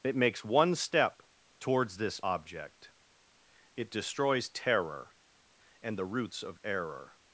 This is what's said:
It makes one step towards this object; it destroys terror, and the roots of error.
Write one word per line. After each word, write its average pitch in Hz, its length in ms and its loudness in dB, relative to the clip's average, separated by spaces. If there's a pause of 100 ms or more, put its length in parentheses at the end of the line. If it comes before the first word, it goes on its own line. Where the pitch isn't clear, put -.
It 127 120 0
makes 123 280 4
one 151 320 4
step - 480 0 (360)
towards 127 400 0
this 101 240 -2
object; 80 680 -6 (880)
it 113 140 -6
destroys 131 580 0
terror, 82 680 0 (680)
and 113 160 -6
the 95 80 -2
roots 107 380 -6
of 95 200 -12
error. 82 520 -6 (180)